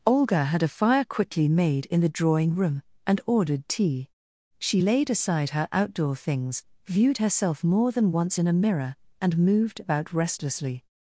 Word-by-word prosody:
Olga 225 - +3
had 165 +4 0
a - - +3
fire 245 - +2
quickly 180 -9 -1
made 155 -4 +2
in 170 0 +1
the 170 - +3
drawing 160 0 +1
room, 165 -7 -1 0.2
and 195 0 +1
ordered 150 -12 0
tea. 145 - -1 0.5
She 195 - +1
laid 240 +10 +2
aside 170 - 0
her 150 +1 -2
outdoor 165 -8 -1
things, 130 -3 -4 0.2
viewed 220 +9 +2
herself 195 -7 0
more 210 +9 +3
than 225 -6 +2
once 170 +2 0
in 175 0 +1
a 170 - +2
mirror, 165 -9 0 0.2
and 175 -3 +1
moved 215 +5 +2
about 150 -3 -3
restlessly. 140 -6 -3
170 Hz, 170 wpm, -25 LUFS, 150-205 Hz, 0.5 s, Olga